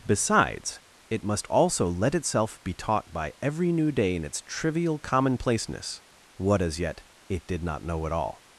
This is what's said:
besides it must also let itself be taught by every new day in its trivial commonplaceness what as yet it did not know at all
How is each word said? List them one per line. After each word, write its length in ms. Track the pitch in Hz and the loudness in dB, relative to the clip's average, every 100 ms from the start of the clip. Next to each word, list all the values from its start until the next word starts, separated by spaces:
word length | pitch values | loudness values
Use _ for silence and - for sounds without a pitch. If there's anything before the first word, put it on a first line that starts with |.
besides 760 | - - - 214 80 - - - - - - | 2 2 4 4 2 -2 -10 -12 -20 -20 -6
it 140 | 113 | -4
must 220 | 98 104 - | -2 -2 2
also 400 | 113 175 - 90 | 4 4 4 0
let 280 | 87 117 | 2 2
itself 480 | 170 - 110 110 - | 0 0 0 0 -4
be 100 | 95 | -8
taught 400 | 87 - 107 - | -6 -2 -2 -2
by 220 | 85 76 - | -6 -6 -4
every 300 | 139 156 175 | -4 0 0
new 200 | 170 156 | 2 2
day 240 | 135 95 87 | 2 2 0
in 80 | |
its 180 | 76 - | -4 -8
trivial 560 | - - 160 156 170 151 | -10 -4 -2 0 -2 -2
commonplaceness 1040 | - 131 135 123 - 113 - - - - - - - - | 0 2 2 2 0 0 -2 -8 -10 -12 -18 -20 -20 -2
what 260 | 95 101 | 2 4
as 180 | 87 80 | 2 0
yet 220 | 82 - - - - | -4 -4 -16 -20 -8
it 180 | 92 - | -8 -4
did 160 | 90 | -4
not 220 | 85 71 | -4 -6
know 220 | 73 82 78 | -4 -4 -2
at 60 | |
all 320 | 82 65 - - | -2 -4 -8 -20